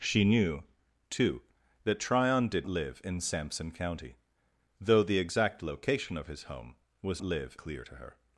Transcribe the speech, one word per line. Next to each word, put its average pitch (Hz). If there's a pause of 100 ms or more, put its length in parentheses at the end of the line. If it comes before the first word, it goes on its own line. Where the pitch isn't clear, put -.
She 104
knew, 98 (480)
too, 85 (400)
that 107
Tryon 127
did 92
live 80
in 90
Sampson 82
County, 82 (640)
though 107
the 95
exact 98
location 85
of 76
his 73
home 62 (260)
was 95
live 80
clear 69
to -
her. 60 (220)